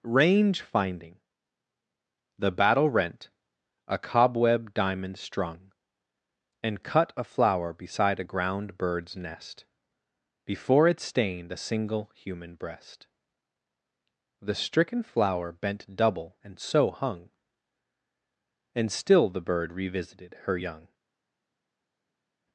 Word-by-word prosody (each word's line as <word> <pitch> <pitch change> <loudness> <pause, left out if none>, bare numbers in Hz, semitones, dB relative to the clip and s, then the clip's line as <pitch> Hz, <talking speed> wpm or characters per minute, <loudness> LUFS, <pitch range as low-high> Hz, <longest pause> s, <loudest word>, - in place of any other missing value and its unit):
RANGE 175 - +5
FINDING 90 -3 -3 1.2
The 100 - 0
battle 105 +11 +4
rent 85 - -1 0.6
a - - -2
cobweb 120 -2 +3
diamond 95 -2 -2
strung 95 +1 -7 0.9
And 110 -3 -3
cut 160 +2 +2
a 125 - -4
flower 90 -5 +1
beside 95 +4 -1
a - - -3
ground 95 +1 -4
bird's 85 -1 -4
nest 85 -3 -12 0.8
Before 130 - +4
it 175 - +2
stained 90 -8 -2
a - - -7
single 110 -1 -4
human 85 -2 -12
breast. - - -13 1.3
The - - -3
stricken 170 +9 +1
flower 90 - 0
bent 100 +2 -7
double 100 -7 0
and 95 -3 -18
so - - +2
hung. 85 0 -6 1.4
And 110 -4 -1
still 185 - +5
the 95 - -5
bird 85 -1 -3
revisited 90 -1 -7
her 95 -2 -1
young. 85 -3 -9
95 Hz, 105 wpm, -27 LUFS, 90-115 Hz, 1.4 s, RANGE